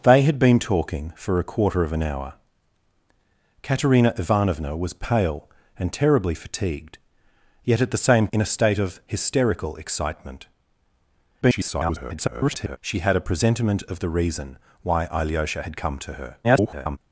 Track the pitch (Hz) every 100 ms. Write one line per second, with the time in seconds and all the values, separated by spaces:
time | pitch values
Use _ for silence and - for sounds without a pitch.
0 | 127 131 139 139 127 120 - 92 78 73
1 | 78 - - 90 82 - 101 90 80 80
2 | 80 69 67 - _ _ _ _ _ _
3 | _ _ _ _ _ _ - 135 143 127
4 | 117 110 87 104 101 78 73 78 90 -
5 | - 117 90 73 _ _ _ - 92 -
6 | 147 139 90 80 - - 95 71 78 -
7 | _ _ _ _ _ _ - 113 127 117
8 | - 117 104 107 107 - 110 101 95 -
9 | _ 104 - 131 123 87 78 - - -
10 | 78 76 71 65 - _ _ _ _ _
11 | _ _ _ _ 127 - 90 - 82 78
12 | 64 78 - - 139 - - 65 - 95
13 | 92 92 - 85 117 117 110 101 - 92
14 | 90 85 85 78 67 65 _ _ 87 82
15 | 82 80 78 78 76 76 73 78 80 69
16 | - 71 64 - 117 123 104 73 69 71
17 | _